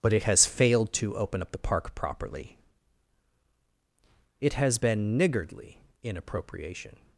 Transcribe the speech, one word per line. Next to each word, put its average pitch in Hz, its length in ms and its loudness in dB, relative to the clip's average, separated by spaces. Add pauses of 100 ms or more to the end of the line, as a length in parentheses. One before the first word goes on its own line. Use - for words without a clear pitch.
But 107 120 4
it 107 100 4
has 101 220 6
failed 120 480 2
to 104 220 -2
open 104 260 -4
up - 100 -8
the - 60 -10
park - 360 -2
properly. - 640 -8 (1800)
It 143 140 0
has 127 260 2
been 110 400 2
niggardly 131 640 -2 (220)
in 110 120 -6
appropriation. - 840 -10 (180)